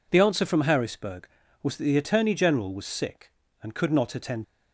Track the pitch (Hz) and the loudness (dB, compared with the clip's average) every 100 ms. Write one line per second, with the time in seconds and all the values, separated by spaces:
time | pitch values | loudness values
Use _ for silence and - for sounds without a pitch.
0 | _ 175 208 180 196 160 143 147 117 - | _ 4 4 2 0 0 2 0 0 -6
1 | 101 90 - _ _ _ 143 - 143 143 | -10 -10 -18 _ _ _ -6 -2 0 0
2 | 143 220 220 202 180 139 95 95 - - | 2 2 2 2 2 2 -2 -8 -10 -6
3 | - _ - _ _ _ 110 - 160 151 | -6 _ -20 _ _ _ -12 -4 0 2
4 | 120 135 - 117 110 _ _ | 0 -4 -6 -8 -8 _ _